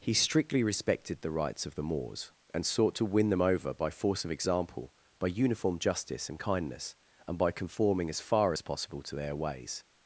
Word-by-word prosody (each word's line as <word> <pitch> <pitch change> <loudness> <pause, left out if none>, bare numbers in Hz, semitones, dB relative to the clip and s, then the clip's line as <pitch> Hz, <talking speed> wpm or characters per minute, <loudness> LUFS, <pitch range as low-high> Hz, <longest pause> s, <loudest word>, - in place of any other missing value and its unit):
He 115 - +1
strictly 135 +1 +5
respected 105 -2 0
the 80 - -3
rights 80 -3 -2
of - - -11
the 75 - -4
Moors, 75 -5 -4 0.2
and - - -1
sought 110 - +4
to 115 - +2
win 105 +1 +4
them 95 -2 +3
over 90 -1 +3
by - - -2
force 100 -2 0
of 85 - -5
example, 90 -3 -2 0.2
by 90 - +1
uniform 110 -3 +1
justice - - -1
and - - -10
kindness, - - -3 0.3
and 85 - -4
by 85 -1 +4
conforming 95 -1 +1
as 80 - -3
far 105 -6 +4
as 80 - -2
possible 70 - -5
to 70 - -8
their 75 0 -4
ways. 70 -5 -5
90 Hz, 195 wpm, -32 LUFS, 80-105 Hz, 0.3 s, strictly